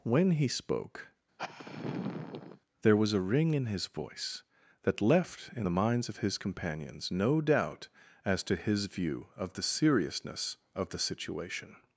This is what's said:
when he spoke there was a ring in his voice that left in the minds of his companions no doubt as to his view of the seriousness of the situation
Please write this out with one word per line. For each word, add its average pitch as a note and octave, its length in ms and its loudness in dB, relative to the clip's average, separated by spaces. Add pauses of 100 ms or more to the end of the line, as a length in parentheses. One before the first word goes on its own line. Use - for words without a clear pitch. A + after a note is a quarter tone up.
when D#3+ 280 6
he D3+ 160 4
spoke - 640 -4 (1700)
there G#2+ 120 10
was G#2+ 180 4
a G#2 60 2
ring C#3+ 360 2
in C3+ 100 0
his G2+ 220 -2
voice - 560 -10 (400)
that - 180 0
left D3+ 520 2
in G2 160 -2
the F#2 60 0
minds A2+ 400 2
of G#2+ 80 -12
his G2+ 220 -2
companions D#2 720 -6
no G#2+ 280 2
doubt C3+ 480 0 (360)
as F#2+ 200 2
to G2 120 2
his G2+ 300 0
view D#2 500 -4
of F#2 160 -6
the F#2+ 100 -6
seriousness - 920 0 (180)
of F#2+ 140 -2
the - 100 -8
situation - 800 -8 (180)